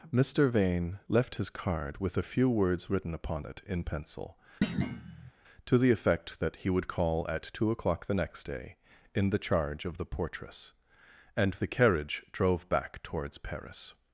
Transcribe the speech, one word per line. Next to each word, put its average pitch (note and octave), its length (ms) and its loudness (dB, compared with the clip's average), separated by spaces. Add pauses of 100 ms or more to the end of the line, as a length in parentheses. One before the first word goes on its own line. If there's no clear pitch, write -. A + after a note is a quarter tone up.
(100)
Mister C3+ 380 4
Vane F#2 580 2
left A#2 280 2
his G2+ 140 -4
card D#2 500 -4
with F#2+ 180 -2
a F#2 60 0
few B2+ 260 2
words F#2 400 2
written F#2 240 -2
upon D#2 320 -4
it - 220 -14
in F2+ 160 -2
pencil, - 560 -8 (1300)
to B2+ 120 4
the B2 140 6
effect - 480 2
that E2 180 -2
he - 120 -2
would F2+ 180 2
call E2 420 0
at D#2+ 220 -6
two A2 200 0
o'clock F#2 340 -2
the - 80 -2
next F2+ 320 -2
day, C#2 340 -8 (380)
in G2 160 2
the G2+ 80 2
charge D#2 460 0
of F2 120 -6
the F2 80 -6
portress; - 680 -8 (600)
and G2 200 2
the G2+ 120 -2
carriage E2+ 680 2
drove F#2 360 2
back - 320 -2
towards D2 380 -8
Paris. - 560 -8 (180)